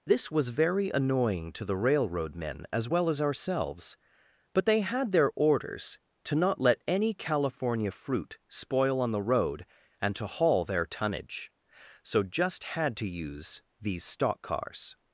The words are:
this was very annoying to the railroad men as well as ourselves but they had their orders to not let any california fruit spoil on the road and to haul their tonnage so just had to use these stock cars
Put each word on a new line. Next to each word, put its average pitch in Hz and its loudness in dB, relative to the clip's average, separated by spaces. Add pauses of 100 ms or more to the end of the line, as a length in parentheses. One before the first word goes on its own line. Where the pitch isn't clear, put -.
this 214 2
was 151 2
very 175 0
annoying 120 2
to - -8
the 95 0
railroad 92 2
men 78 -6
as 113 -2
well 165 0
as 147 0
ourselves 135 -2 (560)
but 185 2
they 214 4
had 226 -2
their 156 4
orders - 0 (280)
to 147 -2
not 180 0
let 123 4
any 208 0
california 127 0
fruit - -4 (100)
spoil 135 0
on 120 0
the 104 0
road 95 0 (340)
and 101 0
to 104 -6
haul 123 2
their 87 0
tonnage - -6 (520)
so 107 2
just 170 -2 (120)
had 147 0
to 107 -4
use 76 -6 (200)
these 95 -2
stock - -2
cars - -6 (180)